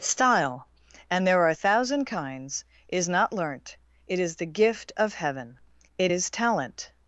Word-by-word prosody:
Style, 235 - +3 0.4
and 185 +1 +2
there 185 0 +6
are 165 - +6
a - - +3
thousand 240 - +2
kinds, 135 - -6 0.2
is 180 -1 -1
not 180 +5 +2
learnt; 160 - -6 0.3
it 185 - -2
is 170 -2 -2
the 170 - -4
gift 215 +7 +1
of 215 -1 0
Heaven, 130 -6 -6 0.4
it 185 -1 +2
is 180 +1 0
talent. 230 0 -1
180 Hz, 160 wpm, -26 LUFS, 155-215 Hz, 0.4 s, there